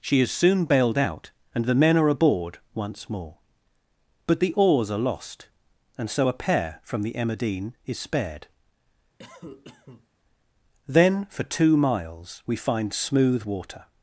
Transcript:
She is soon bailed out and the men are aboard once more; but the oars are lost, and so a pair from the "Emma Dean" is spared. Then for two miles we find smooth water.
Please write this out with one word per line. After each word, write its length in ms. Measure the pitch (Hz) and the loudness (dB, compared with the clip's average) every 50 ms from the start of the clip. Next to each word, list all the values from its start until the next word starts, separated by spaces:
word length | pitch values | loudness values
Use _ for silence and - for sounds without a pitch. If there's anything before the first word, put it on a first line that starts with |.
She 180 | - - 143 131 | -2 0 2 2
is 120 | 127 110 | 2 0
soon 340 | - - - 180 196 190 175 | 0 2 2 4 4 2 2
bailed 320 | 139 147 131 127 120 110 | 2 2 4 4 2 2
out 340 | 139 139 92 80 - - - _ _ _ _ _ | 0 -2 -2 -4 -10 -14 -20 _ _ _ _ _
and 120 | 123 117 | -4 0
the 100 | 120 123 | 2 4
men 200 | 131 151 160 160 | 4 6 6 6
are 140 | 165 156 151 | 4 4 2
aboard 480 | 147 143 165 151 107 90 85 85 - - _ _ _ | 2 4 4 4 4 2 -4 -8 -12 -16 _ _ _
once 340 | 117 104 101 107 - - | -6 -6 -6 -8 -12 -10
more; 300 | - 110 95 85 78 80 _ _ _ _ _ _ _ _ _ _ _ _ _ _ _ _ _ _ | -10 -8 -8 -8 -12 -16 _ _ _ _ _ _ _ _ _ _ _ _ _ _ _ _ _ _
but 140 | - 170 - | -2 0 0
the 120 | 185 196 208 | 0 -2 2
oars 360 | 208 196 190 156 127 110 101 | 2 4 4 4 2 2 -2
are 80 | 104 | -2
lost, 520 | 104 120 131 98 - - - - _ - _ _ _ _ _ _ _ _ _ _ | -2 -2 -2 -4 -6 -10 -18 -18 _ -20 _ _ _ _ _ _ _ _ _ _
and 140 | - 117 107 | -10 -8 -6
so 180 | - - 135 | -2 0 0
a 80 | 127 123 | 0 -2
pair 460 | - - - 180 120 85 78 80 - _ | -2 -4 -2 -2 -2 -2 -4 -10 -14 _
from 160 | - - 110 | -8 -6 -4
the 140 | 104 113 - | -4 -4 -4
"Emma 200 | - 117 117 110 | -4 -4 -4 -4
Dean" 400 | 101 123 110 98 92 98 117 123 _ _ | -2 -4 -4 -4 -4 -6 -10 -12 _ _
is 140 | - 120 - | -10 -10 -10
spared. 480 | - - - 143 107 82 76 76 - _ _ _ _ _ _ _ _ _ _ _ _ _ _ _ - - - - - 151 135 - _ - - _ _ - 120 _ _ _ _ _ _ _ _ _ _ _ _ _ _ _ _ _ _ | -8 -6 -4 -4 -4 -6 -10 -14 -18 _ _ _ _ _ _ _ _ _ _ _ _ _ _ _ -20 -20 -20 -18 -18 -18 -18 -18 _ -20 -20 _ _ -20 -20 _ _ _ _ _ _ _ _ _ _ _ _ _ _ _ _ _ _
Then 400 | - 131 160 175 185 190 196 202 | 2 4 6 6 6 2 -2 -6
for 160 | _ - - | _ -8 -8
two 340 | 131 - - - 160 160 160 | -8 -8 0 2 4 4 6
miles 680 | 147 143 135 120 95 82 82 82 82 90 - - - _ | 4 4 2 0 -2 -4 -10 -14 -16 -18 -20 -20 -12 _
we 100 | - 117 | -6 -6
find 380 | 107 - - 117 110 110 101 - | -2 -2 -2 -2 0 -2 -4 -4
smooth 520 | - - - 139 135 131 127 127 117 104 | -6 -4 0 2 2 4 4 2 0 -2
water. 420 | 104 101 92 82 - - - - _ _ _ | -4 -6 -6 -8 -12 -16 -20 -20 _ _ _